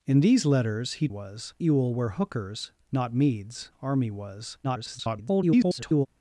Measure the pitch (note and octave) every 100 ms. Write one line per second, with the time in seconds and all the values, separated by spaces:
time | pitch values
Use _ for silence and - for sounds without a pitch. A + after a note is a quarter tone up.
0 | - C#3 F3+ B3+ D3 C3+ A2+ G#2+ B2+ -
1 | D3 G2+ G2 A2 - _ E3+ C#3+ B2 A#2+
2 | A#2 G2 G3 B2 F#2+ G#2+ - _ _ C3+
3 | B2 A#2+ D3 A2 G2+ - - _ C3 C#3
4 | A#2 G2+ G2+ G2+ A2 - C3+ B2 - -
5 | A2+ G#2+ A2+ G3 F#3 A#3+ F3+ - - D3+
6 | C3+ _